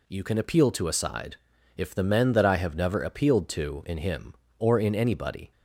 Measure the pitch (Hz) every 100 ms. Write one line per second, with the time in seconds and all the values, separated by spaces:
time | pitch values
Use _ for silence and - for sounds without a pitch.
0 | _ 95 92 110 - 165 131 - 82 -
1 | 69 55 - - _ _ _ - 87 -
2 | 95 107 127 110 101 92 87 76 90 95
3 | 78 - 143 117 82 - 73 71 - 80
4 | 85 78 57 - _ _ 113 117 107 104
5 | 120 98 - - - _